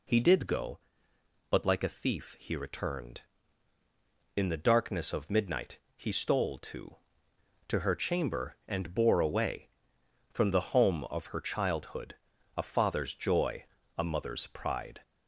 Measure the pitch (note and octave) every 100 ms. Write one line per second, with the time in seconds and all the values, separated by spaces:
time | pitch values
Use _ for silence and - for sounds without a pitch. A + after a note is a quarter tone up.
0 | - A#2 B2 E3 A#2 C2+ A#1+ - _ _
1 | _ _ _ _ _ F#2+ G2 F#2+ F#2 -
2 | C#3 F2+ - - - D#2 C#2 - F2 C2+
3 | A#1+ A1+ _ _ _ _ _ _ _ _
4 | _ _ _ - F#2+ D#2+ - A#2 - F2+
5 | - D#2+ D2 G#2 G2 C2+ - - _ _
6 | A2+ - - C3+ F#2+ C2+ - C2 G1+ -
7 | _ _ _ _ _ _ - G2+ F#2 F2
8 | - F3+ D3 D2 B1+ - - F#2+ F2+ F#2+
9 | A#2 F#2 D#2+ F#2+ F#2 G1+ - _ _ _
10 | _ _ _ - G#2 F2+ - C3 G#2+ E2
11 | C2+ E2 - E2 - - F#2+ E2 - -
12 | - - _ _ _ - - - G#2 D#2+
13 | C#2 - - F2 C2+ A1 - _ _ -
14 | E2+ D2+ B1 A#1 - - D#2 B1 A1 -
15 | _ _